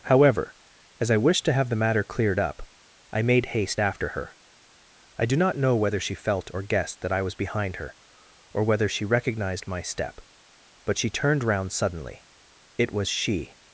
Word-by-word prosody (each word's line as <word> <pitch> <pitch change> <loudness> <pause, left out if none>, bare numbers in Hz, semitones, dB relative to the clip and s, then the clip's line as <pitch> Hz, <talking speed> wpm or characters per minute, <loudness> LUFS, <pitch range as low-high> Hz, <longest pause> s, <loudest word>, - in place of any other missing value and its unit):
However, 135 -2 +5 0.4
as 115 - 0
I 110 - +6
wished 155 +12 +4
to 160 - +4
have 135 -2 +2
the 120 - 0
matter 110 -1 +2
cleared 105 -3 0
up, - - -3 0.4
I 110 - 0
made 125 +1 +4
haste 105 -2 -1
after 100 -2 0
her. - - -8 0.8
I 115 - +2
do 130 +4 +1
not 185 +2 +2
know 130 -2 +3
whether 105 -2 +1
she 100 +1 -3
felt 100 -3 -2
or 95 - -4
guessed 100 - -2
that 90 - -4
I 95 0 +1
was 95 -1 -4
behind 100 -1 -3
her, - - -10 0.6
or 105 - +1
whether 110 -1 +3
she 105 - -2
recognized 110 -5 -1
my 90 -2 -5
step, - - -6 0.6
but - - -1
she - - +1
turned 145 -1 +1
round 100 -4 0
suddenly. 90 -7 -4 0.5
It 120 0 +2
was 100 -1 -2
she! - - -1
110 Hz, 190 wpm, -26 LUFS, 100-120 Hz, 0.8 s, I